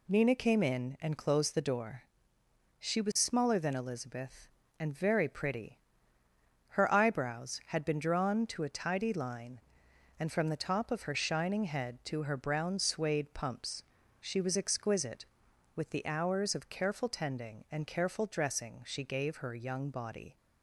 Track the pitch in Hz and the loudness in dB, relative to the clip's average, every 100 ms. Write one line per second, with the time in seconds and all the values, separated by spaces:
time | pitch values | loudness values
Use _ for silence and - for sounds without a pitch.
0 | - 202 226 254 233 220 147 127 123 139 | 4 6 6 6 4 6 4 2 -2 -4
1 | 156 151 - 147 147 - 143 120 110 123 | -4 -2 4 4 4 0 0 -2 -4 -12
2 | _ _ _ _ _ _ _ _ - 226 | _ _ _ _ _ _ _ _ -2 0
3 | 208 - - 240 240 214 151 131 127 120 | 2 2 2 4 4 4 2 0 -2 -6
4 | 120 127 131 - - _ _ _ 156 139 | -6 -8 -8 -12 -20 _ _ _ -4 0
5 | 190 220 147 - 143 120 104 - _ _ | 2 4 2 0 -2 -2 -8 -16 _ _
6 | _ _ _ _ _ _ _ - 196 202 | _ _ _ _ _ _ _ 2 6 6
7 | 226 180 127 117 127 - - 165 147 151 | 6 4 -2 -4 -8 -10 -2 -2 0 0
8 | 156 175 190 214 226 - 147 - 175 190 | 2 2 2 2 -2 -2 -4 -4 -2 0
9 | 226 185 127 120 120 127 _ _ _ - | 0 0 -4 -6 -10 -16 _ _ _ -20
10 | _ - 156 - 156 151 - 190 233 233 | _ -4 -2 2 0 0 0 0 0 -4
11 | - 143 - 160 175 208 196 147 123 123 | -2 -2 0 0 0 0 0 -2 -4 -6
12 | - 156 147 139 143 147 170 190 - - | -6 -4 -2 -2 0 0 0 0 -2 0
13 | 156 151 147 - 139 113 - - _ _ | 2 2 0 -4 -4 -4 -8 -10 _ _
14 | _ _ - 196 185 185 - - 208 196 | _ _ -4 -2 0 0 0 -2 2 0
15 | 123 - - _ _ _ _ - 156 147 | 0 -8 -16 _ _ _ _ -6 -4 -2
16 | - 156 175 190 202 143 - - 190 208 | -2 0 2 2 0 -2 -4 -2 -2 0
17 | 240 - 151 131 113 110 - 151 147 - | -4 -2 -4 -4 -8 -12 -8 -6 -4 0
18 | 180 - 214 - 147 - 117 123 120 - | 0 0 -2 0 0 -2 -6 -14 -10 -8
19 | 135 135 143 - 127 117 127 131 139 131 | -4 -2 -2 -4 -8 -6 -6 -4 -4 -4
20 | 117 - - - _ _ | -8 -10 -14 -20 _ _